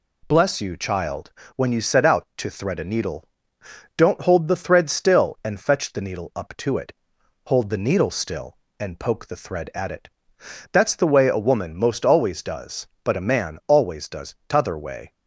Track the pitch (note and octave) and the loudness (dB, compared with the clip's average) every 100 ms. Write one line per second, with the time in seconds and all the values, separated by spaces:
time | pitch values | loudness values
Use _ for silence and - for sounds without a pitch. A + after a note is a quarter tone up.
0 | _ _ - D#3 F#3 - G2 E2+ - G2 | _ _ 2 4 4 -2 -8 -6 -4 -2
1 | D#2+ C#2+ - _ - - B2+ A#2 - C3+ | -2 -6 -12 _ -16 -2 0 0 2 4
2 | D3+ G2+ _ - G2+ - G2 E2+ E2 A2+ | 4 2 _ -10 -10 -6 -6 -6 -4 -4
3 | G2 D2 _ _ _ _ - - _ - | -4 -8 _ _ _ _ -20 -20 _ 2
4 | E3 - - F3+ D#3 F3 - F3+ D3+ - | 2 4 4 4 4 -2 4 4 4 -2
5 | F#3+ F3+ F#2 - G#2+ G2+ - C#3+ - - | 4 4 2 -2 -8 -6 0 0 0 -6
6 | F#2+ F2 E2+ - - - C#3+ G#2+ - _ | -6 -8 -10 -10 -12 -6 -4 -4 -6 _
7 | _ _ _ _ - C3 G#2 G2+ G#2 F#3+ | _ _ _ _ 0 0 0 -2 0 0
8 | G#2+ - - D#2+ B1+ _ _ _ G2+ F2 | 0 -2 -8 -8 -10 _ _ _ -10 -6
9 | - A2 - - - F2+ E2 - F#2+ - | -4 -4 -6 -14 -10 -10 -8 -8 -8 -10
10 | - _ _ _ - - - - A3 - | -16 _ _ _ -20 -20 -2 0 0 0
11 | E3 C#3 C3 A2 G#2+ A#2+ E2+ E2 A#2 G#2+ | 4 4 4 2 0 0 -2 0 0 2
12 | B2 D#3+ A2 E2 - D2+ B1 - - _ | 2 4 2 -4 -8 -10 -10 -14 -16 _
13 | - F#2+ F#2+ C3 E2+ D#2 - D3 G2+ D#2 | -4 -2 0 -2 -2 -10 2 4 4 -6
14 | - D#2 C#2 _ _ D3 A#2+ D#2 D2 A#1+ | -10 -12 -12 _ _ 0 0 -6 -8 -12
15 | - _ | -14 _